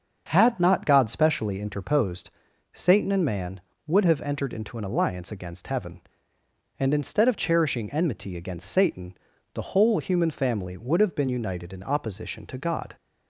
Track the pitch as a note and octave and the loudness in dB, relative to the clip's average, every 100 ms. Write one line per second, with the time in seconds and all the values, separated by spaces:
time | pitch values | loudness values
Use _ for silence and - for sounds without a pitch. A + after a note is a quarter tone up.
0 | _ _ - E3 A#3+ - F3 F#3+ - C#3 | _ _ 0 4 4 4 2 4 6 4
1 | A#2+ - D#3 - G#2+ F#2+ G#2 G2+ - D3 | 4 2 2 2 -2 -2 -4 -6 0 2
2 | G2 F2 - _ _ _ _ - - G3+ | 2 -4 -12 _ _ _ _ -2 2 4
3 | F#3+ G3 D3+ G2+ F2 F#2 _ _ - F3+ | 2 0 2 0 -4 -6 _ _ 0 2
4 | F#3 D3 C#3+ C#3+ C3+ A2 G#2 A#2 G2+ B2 | 4 2 0 -4 -4 -4 -6 -6 -2 0
5 | E3 F#2 F2 G2 F2 E2+ - C3 F2 E2+ | 0 -2 -6 -8 -6 -8 -4 -4 -4 -12
6 | _ _ _ _ _ _ _ _ C3+ D3 | _ _ _ _ _ _ _ _ 0 0
7 | C#3 - A#3+ - - E3+ D#3 A#2+ G#2 C#3+ | 0 2 2 2 0 2 2 -2 -2 0
8 | F3 A2+ G2+ F2 F2+ F2 - - G3 - | 0 -2 -6 -6 -6 -6 -2 2 2 0
9 | F2+ - _ _ _ - - G3 A3+ G3 | -12 -14 _ _ _ -8 -2 2 2 2
10 | - F3+ E3 - C3 G#2+ F#2 F#2 A#2+ F3 | 0 0 0 0 0 0 -4 -8 -2 2
11 | G#3 - C3+ B2 A2 F2+ F2 F#2+ F#2+ D3 | 2 0 0 0 -2 -4 -6 -10 -2 -2
12 | A2 G2 F2+ - - C3 E3 D#3+ - - | -2 -6 -8 -10 -10 -6 -4 -4 -6 -16
13 | _ _ | _ _